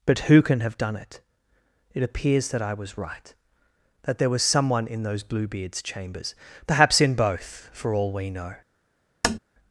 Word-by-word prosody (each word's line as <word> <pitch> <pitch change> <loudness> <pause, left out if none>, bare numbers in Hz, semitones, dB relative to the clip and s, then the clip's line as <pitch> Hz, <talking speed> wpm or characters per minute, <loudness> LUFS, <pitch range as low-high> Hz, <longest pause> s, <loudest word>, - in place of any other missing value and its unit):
But, 135 -6 +4
who 155 +5 +9
can 140 -5 0
have 115 -1 -5
done 110 0 -3
it? - - -16 0.7
It - - -5
appears 135 +2 0
that 125 -3 -3
I 105 0 -4
was 100 -1 -11
right, 100 -6 -11 0.7
that - - -3
there 130 - +2
was 125 -1 +1
someone 125 -6 +3
in 115 -1 -7
those 105 -1 -5
Bluebeard's 105 -4 -6
chambers, 90 -1 -9 0.3
perhaps 150 -1 +6
in 135 -4 +4
both, 105 -6 -3
for 115 - -5
all 100 -1 -1
we 95 -1 -6
know. 90 -2 -10
110 Hz, 165 wpm, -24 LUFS, 100-130 Hz, 0.7 s, who